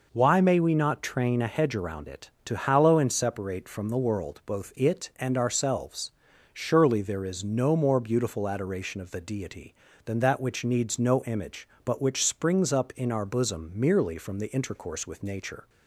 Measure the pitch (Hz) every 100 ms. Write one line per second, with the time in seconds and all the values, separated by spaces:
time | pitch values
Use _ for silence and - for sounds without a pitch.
0 | _ 113 131 180 185 175 165 156 151 135
1 | - - 123 123 113 - 156 113 87 78
2 | 71 69 - _ - 107 - 135 156 160
3 | 131 - 120 - 98 92 - - 107 123
4 | 123 104 76 - - 101 - - 135 180
5 | - - 131 127 120 - 139 104 - -
6 | - _ _ _ _ - - 160 156 110
7 | 98 98 95 92 101 113 135 165 139 135
8 | 113 117 117 - 101 98 95 95 92 98
9 | 87 95 85 104 85 - - _ _ _
10 | - 113 131 135 127 - 120 123 113 -
11 | 123 127 123 110 90 - - _ - 120
12 | 135 131 - - 160 185 160 135 123 -
13 | 123 113 98 123 117 85 80 95 139 196
14 | 98 82 - 98 107 131 131 - 87 80
15 | - - 98 98 - - _ _